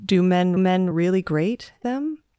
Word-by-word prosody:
Do 190 -2 +3
men 180 0 +2
men 185 -1 +2
really 175 +3 +1
great 170 +9 -3
them 280 +5 -5
185 Hz, 150 wpm, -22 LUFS, 180-215 Hz, -, Do